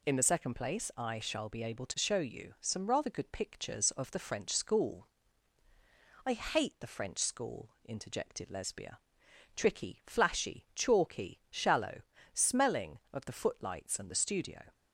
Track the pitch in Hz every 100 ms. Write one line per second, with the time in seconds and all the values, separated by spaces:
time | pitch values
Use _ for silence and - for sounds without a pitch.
0 | - 135 - 175 131 120 123 202 - -
1 | 113 113 - 107 107 113 113 117 127 -
2 | - 202 135 95 - - - 180 196 269
3 | 294 - - - 214 - - - - -
4 | 131 185 - 104 95 - - 220 131 90
5 | - _ _ _ _ _ _ - _ _
6 | - - 262 233 - 320 269 _ - -
7 | 101 - - - 117 - 113 _ - 110
8 | - - - - - 95 92 - - -
9 | _ _ _ - - - - - 95 -
10 | - - 185 - - - _ - - 214
11 | 160 - 92 - _ - 202 143 101 -
12 | - - - - - 247 269 143 82 71
13 | _ 139 - - - - 101 85 - -
14 | 95 - - 202 - - - _ _